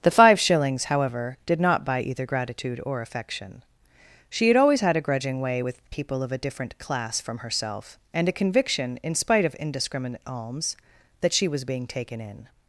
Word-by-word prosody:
The 175 - +6
five 225 -2 +10
shillings, 140 -7 +3
however, 130 -3 -2
did 170 0 +1
not 175 -1 +3
buy 130 -1 -1
either 130 0 -5
gratitude 125 -1 -5
or 135 -3 -4
affection. 115 - -9 0.7
She 225 - +2
had 235 - +7
always 280 +2 +7
had 175 -6 +3
a 160 - +1
grudging 135 -2 -2
way 125 -1 -2
with 125 0 -7
people 135 -3 -6
of 130 -1 -5
a 130 - -2
different 130 -1 -7
class 115 -5 -3
from 110 +1 -8
herself, 110 -3 -5
and 170 +1 0
a 185 - +2
conviction, 185 - 0
in 160 +1 -4
spite 215 +2 +4
of 155 - -2
indiscriminate 135 -4 -5
alms, 125 +5 -5 0.5
that 175 - +2
she 190 +2 +4
was 145 -5 -4
being 130 -1 -6
taken 120 -2 -8
in. 110 +1 -14
135 Hz, 190 wpm, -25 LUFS, 125-165 Hz, 0.7 s, five